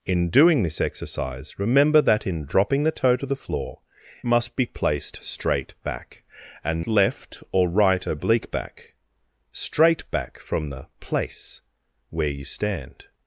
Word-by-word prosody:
In 90 -2 +1
doing 150 - +6
this 80 -2 0
exercise, 65 +5 -3
remember 140 +9 +5
that 105 -6 +2
in 80 -6 -3
dropping 100 - +2
the 160 - +3
toe 130 -4 +3
to 140 - -5
the 140 0 -1
floor 135 - -6 0.4
must 120 0 +1
be 130 - +2
placed 75 -10 -2
straight - - -1
back, - - -8 0.4
and 80 +2 -2
left 105 -3 0
or 90 -1 +3
right 95 0 +3
oblique 115 +10 0
back; - - -7 0.6
straight 165 +1 +2
back 65 -3 -4
from 75 -2 -3
the 65 -2 -10
"place" - - -3 0.5
where 80 -2 -1
you 70 -1 -5
stand. 95 -2 -3
100 Hz, 145 wpm, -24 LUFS, 80-130 Hz, 0.6 s, doing